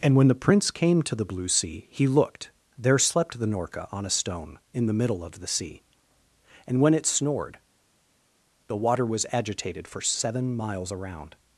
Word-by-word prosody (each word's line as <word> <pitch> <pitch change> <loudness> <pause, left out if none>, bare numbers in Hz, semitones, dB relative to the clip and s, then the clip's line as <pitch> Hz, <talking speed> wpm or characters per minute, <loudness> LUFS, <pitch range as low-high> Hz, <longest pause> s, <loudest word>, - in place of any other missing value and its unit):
And 140 -3 +6
when 135 0 +8
the 130 - +6
Prince 195 - +4
came 170 -1 +3
to 125 - -4
the 110 -3 -5
blue 90 -2 -7
sea, - - +1
he 140 - +1
looked, 140 +3 +1 0.3
there 130 +3 +4
slept 165 -1 +2
the 115 - -2
Norka 95 -6 -5
on 100 0 -7
a 95 - -7
stone - - -2 0.2
in 120 -2 -1
the 110 - -1
middle 115 -6 -1
of 85 - -14
the - - -14
sea; - - -3 0.8
and 125 +1 0
when 155 +2 +7
it 155 - -2
snored, 140 0 0 1.1
the - - -6
water 120 +3 +1
was 110 -1 0
agitated 110 -5 -5
for - - -12
seven 125 +1 -1
miles 100 -4 -6
around. 95 -6 -11
120 Hz, 185 wpm, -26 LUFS, 105-135 Hz, 1.1 s, when